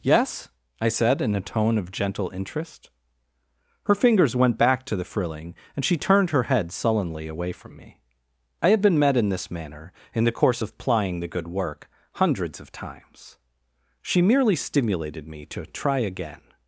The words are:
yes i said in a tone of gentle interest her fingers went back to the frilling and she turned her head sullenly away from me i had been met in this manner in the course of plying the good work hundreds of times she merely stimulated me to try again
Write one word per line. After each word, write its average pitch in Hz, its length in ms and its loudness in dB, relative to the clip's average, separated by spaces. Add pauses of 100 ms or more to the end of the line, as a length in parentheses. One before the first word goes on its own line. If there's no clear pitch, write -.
yes 165 480 0 (300)
i 113 100 2
said 123 320 2
in 110 140 0
a 98 60 0
tone 113 360 0
of 90 140 -4
gentle 98 400 -2
interest - 580 -8 (960)
her 202 100 4
fingers 196 400 4
went 123 220 4
back 127 280 2
to - 100 -2
the 90 100 -2
frilling 82 480 -4 (220)
and 143 100 -4
she 170 120 0
turned 196 340 2
her 131 120 2
head 98 280 0
sullenly 87 560 -2
away 85 240 -4
from - 240 -14
me - 260 -20 (600)
i 175 80 4
had 208 120 4
been 185 180 4
met 143 180 4
in 107 120 2
this 92 220 -4
manner 78 400 -10 (220)
in 113 100 2
the 117 80 4
course 123 320 2
of 107 180 -6
plying 98 420 0
the 87 80 -6
good 85 180 -6
work 87 420 -6 (260)
hundreds 98 440 0
of - 140 -18
times - 640 -16 (640)
she - 200 0
merely 226 340 4
stimulated 82 720 -2
me 76 200 -12
to - 180 -10
try 139 340 -4
again 92 420 -6 (260)